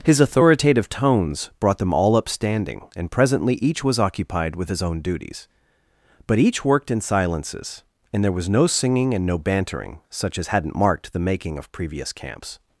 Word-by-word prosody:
His 155 -2 +6
authoritative 145 - +5
tones 105 - 0
brought 100 -1 +2
them 95 -3 -2
all 105 +4 +4
up 115 - +2
standing, 110 -3 -3
and 85 0 -8
presently 130 -1 +2
each 150 +4 -1
was 130 -3 +1
occupied 90 -5 -2
with 90 +1 -6
his 95 -1 -3
own 85 -3 -4
duties; 90 0 -7 0.8
but 110 0 +1
each 235 - +3
worked 140 0 +2
in 115 -3 -1
silences 90 -7 -3 0.3
and 100 - 0
there 100 - +2
was 90 0 -4
no 135 +12 +5
singing 130 -5 +2
and 95 -5 -2
no 90 -1 0
bantering 95 +4 -4
such - - -5
as - - -5
hadn't - - -2
marked - - 0
the 90 - -4
making 85 -3 -3
of 70 - -14
previous 80 -3 -7
camps. - - -13
100 Hz, 185 wpm, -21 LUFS, 90-130 Hz, 0.8 s, His